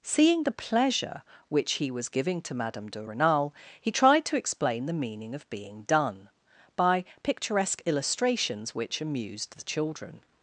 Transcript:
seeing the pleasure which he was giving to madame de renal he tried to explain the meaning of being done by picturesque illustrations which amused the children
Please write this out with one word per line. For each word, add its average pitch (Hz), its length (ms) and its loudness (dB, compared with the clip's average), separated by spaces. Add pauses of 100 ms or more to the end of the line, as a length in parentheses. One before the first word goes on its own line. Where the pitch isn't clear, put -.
seeing 320 420 4
the - 120 0
pleasure - 640 0 (280)
which 147 240 2
he 139 180 -2
was 123 180 -4
giving 165 320 -2
to - 140 -8
madame 113 340 -4
de 107 160 -10
renal 143 500 2 (280)
he 226 100 -2
tried 285 360 6
to 302 100 0
explain 123 480 -2
the 165 160 -2
meaning 110 340 -6
of - 140 -12
being 104 380 -12
done 117 420 0 (480)
by 180 260 4 (200)
picturesque - 640 -2
illustrations 143 880 -2
which - 260 -4
amused 117 560 -6
the - 80 -18
children 156 580 -6 (200)